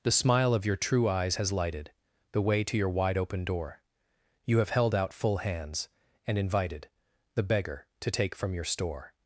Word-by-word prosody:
The 120 - +2
smile 125 0 +6
of 105 -2 -2
your 100 -2 +2
true 120 +3 +3
eyes 90 -2 +1
has 100 -1 0
lighted 85 -5 -3 0.4
The 105 - +1
way 105 +1 +3
to 105 +2 -1
your 100 -2 +2
wide 95 +1 +1
open 95 0 -2
door. 85 -5 -5 0.6
You 115 -1 +4
have 115 - +3
held 120 -3 +3
out 95 -1 +1
full 105 -3 0
hands, 85 -5 -4 0.4
and 105 - 0
invited 95 -5 -1 0.5
The - - +1
beggar 100 -2 -1
to - - -2
take - - 0
from 100 -2 -4
your 85 -2 -5
store. 80 - -3
100 Hz, 195 wpm, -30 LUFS, 90-110 Hz, 0.6 s, smile